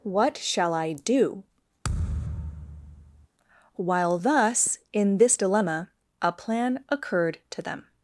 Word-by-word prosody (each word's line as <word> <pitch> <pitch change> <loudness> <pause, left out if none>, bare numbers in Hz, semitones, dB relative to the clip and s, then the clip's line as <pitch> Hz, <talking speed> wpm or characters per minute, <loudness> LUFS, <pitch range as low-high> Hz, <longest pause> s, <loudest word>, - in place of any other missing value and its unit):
What 215 +8 +1
shall 180 -8 0
I 160 0 -2
do?" 195 - 0 2.3
While 180 -2 +1
thus 240 - +3
in 205 -1 +2
this 240 +2 +7
dilemma 190 -5 0 0.3
a 175 - +2
plan 235 +8 -3
occurred 180 - -1
to - - -9
them. - - -9
200 Hz, 105 wpm, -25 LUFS, 175-235 Hz, 2.3 s, this